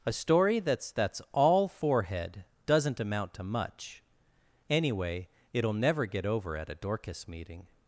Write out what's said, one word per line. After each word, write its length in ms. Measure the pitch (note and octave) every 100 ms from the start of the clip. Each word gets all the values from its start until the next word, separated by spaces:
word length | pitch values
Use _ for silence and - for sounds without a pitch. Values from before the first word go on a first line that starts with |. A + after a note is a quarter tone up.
A 80 | -
story 480 | - - E3 G3 A#3
that's 320 | F3 B2 -
that's 320 | - G2+ - -
all 340 | C#3+ D3 F#3 G3
forehead 760 | - D3+ B2+ F2+ F#2 F2 G2 - _ -
doesn't 340 | D#3 C#3+ B2
amount 320 | G#2 G#2 F#2+
to 100 | -
much. 580 | F#2+ A#2 - - - - _ _ _ _ _ _ _
Anyway, 560 | D3+ D#3 G2+ F2 F2 F2+ _ _
it'll 200 | B2 A2+
never 340 | G#2+ B2+ D#3 A2
get 180 | G2
over 300 | F#2+ A2+ F2+
at 140 | D#2 D#2
a 60 |
Dorcas 520 | D#2 G2 G#2+ - E2+ -
meeting. 420 | E2 E2 E2+ F2+ _